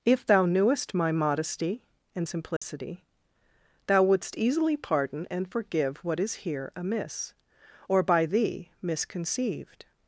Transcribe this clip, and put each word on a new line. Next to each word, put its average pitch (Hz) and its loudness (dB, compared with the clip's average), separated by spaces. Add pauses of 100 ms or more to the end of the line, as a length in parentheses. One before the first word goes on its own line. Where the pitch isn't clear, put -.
If 247 4
thou 190 6
knewest 196 2
my 165 2
modesty 160 -2 (320)
and 170 -4
simplicity, 160 -8 (880)
thou 196 6
wouldst 190 2
easily 302 2
pardon 147 -2
and 180 -4
forgive 151 -2
what 165 -4
is - -6
here 139 -6
amiss, 185 -6 (560)
or 190 4
by 165 4
thee 175 -2 (100)
misconceived. 170 -6 (220)